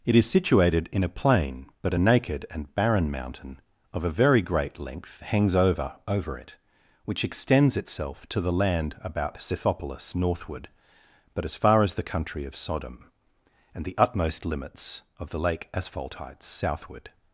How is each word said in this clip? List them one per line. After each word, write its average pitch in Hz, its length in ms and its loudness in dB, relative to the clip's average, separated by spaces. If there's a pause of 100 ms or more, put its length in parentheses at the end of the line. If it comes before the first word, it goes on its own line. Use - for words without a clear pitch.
It 117 120 2
is 117 120 8
situated 87 640 6
in 95 120 0
a 87 60 0
plain; 71 580 0 (160)
but 92 100 0
a 85 60 2
naked 95 520 2
and 76 240 -8
barren 101 380 2
mountain, 67 480 -10 (320)
of 82 140 -4
a 80 100 -2
very 127 240 6
great 82 380 -2
length, 71 420 -12
hangs 101 360 0
over 90 420 2 (100)
over 95 300 -4
it, - 180 -18 (480)
which - 220 -4
extends 139 500 2
itself 73 520 -6
to - 120 -2
the 87 120 0
land 87 500 0
about 76 400 -6
Scythopolis - 760 -4
northward, 87 540 -4 (640)
but 85 100 -4
as 92 120 -6
far 110 260 4
as 98 140 0
the - 140 -6
country 78 360 -4
of 65 100 -12
Sodom, 64 560 -8 (600)
and 80 100 -8
the 92 140 -8
utmost 87 480 0
limits - 560 -6 (160)
of - 140 -10
the 82 80 -4
lake 85 340 -2
Asphaltites, 67 720 -8
southward. - 680 -6 (240)